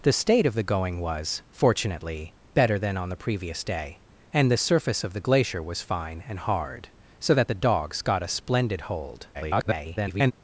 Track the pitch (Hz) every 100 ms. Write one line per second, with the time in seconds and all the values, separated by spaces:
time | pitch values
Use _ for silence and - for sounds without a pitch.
0 | 147 - - 233 151 110 98 98 92 87
1 | 85 78 78 - - - 135 117 107 82
2 | 82 80 78 - - - 120 101 101 95
3 | 90 92 - 101 90 80 - 85 76 -
4 | - - - 151 131 120 - 165 - 107
5 | 101 98 127 135 120 87 80 87 - 90
6 | 80 82 - 95 - 95 71 62 - -
7 | - - - 135 117 101 123 92 76 -
8 | - 95 87 - - 127 120 92 - 87
9 | 67 58 - 78 78 76 - 80 78 82
10 | 101 90 131 -